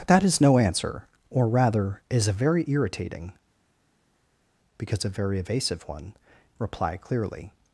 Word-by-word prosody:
"That 185 +1 +7
is 180 -6 +4
no 140 -3 +8
answer; 105 -9 0 0.2
or 125 -2 +2
rather 110 -4 +1
is 115 -4 +2
a - - +1
very 155 - +1
irritating, 90 -9 -3 1.5
because 105 -5 -4
a 105 - -3
very 100 0 -3
evasive 95 -3 -3
one. - - -12 0.4
Reply - - -4
clearly." - - -6
110 Hz, 130 wpm, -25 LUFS, 95-135 Hz, 1.5 s, no